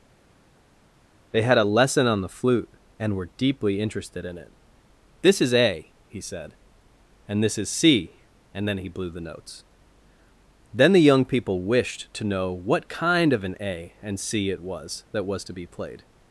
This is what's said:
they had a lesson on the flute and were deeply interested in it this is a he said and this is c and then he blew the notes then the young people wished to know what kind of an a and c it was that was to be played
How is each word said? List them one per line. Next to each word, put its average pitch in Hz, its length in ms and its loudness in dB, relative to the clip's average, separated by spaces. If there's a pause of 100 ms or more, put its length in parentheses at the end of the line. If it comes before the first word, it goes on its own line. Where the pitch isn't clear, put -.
(1300)
they 113 100 2
had 120 160 4
a 107 60 4
lesson 123 420 4
on 107 160 2
the 90 60 -6
flute 120 440 0 (260)
and 107 180 -2
were 92 220 -6
deeply 107 420 -2
interested 101 460 -6
in 90 100 -12
it 78 160 -18 (720)
this 196 180 4
is 127 140 4
a 104 380 2 (140)
he 101 140 -12
said 87 360 -12 (720)
and 104 140 0
this 107 160 0
is 98 120 -6
c - 540 2 (280)
and 101 160 -6
then 101 100 -4
he 92 100 -10
blew 90 220 -8
the 85 100 -12
notes - 440 -16 (1080)
then 131 200 6
the 185 100 8
young 139 220 6
people 101 400 -2
wished 107 500 -2
to - 100 -8
know 92 280 -2
what 92 360 -4
kind 170 440 2
of 104 120 0
an 92 160 -6
a 87 420 -8
and 101 180 -6
c 98 300 -2
it 85 120 -6
was 85 520 -12
that 101 140 -4
was 98 180 -6
to 95 80 -14
be 90 140 -12
played 71 380 -14 (260)